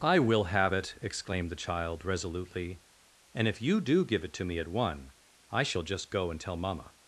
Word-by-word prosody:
"I 180 +4 +7
will 115 -8 +6
have 95 +1 +4
it," 95 0 -1
exclaimed 90 -3 -3
the 90 - -7
child, 85 -1 -3
resolutely, 90 -1 -4 0.6
"and 110 0 +3
if 105 +1 -4
you 190 - +4
do 185 -2 +5
give 105 -8 +1
it - - -9
to 95 - -3
me 85 -1 -3
at 85 0 -3
one 85 - -1 0.4
I - - +4
shall - - 0
just - - -4
go 90 -4 0
and 80 - -7
tell 90 +2 -5
mamma." 95 -1 -5
95 Hz, 210 wpm, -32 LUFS, 85-105 Hz, 0.6 s, I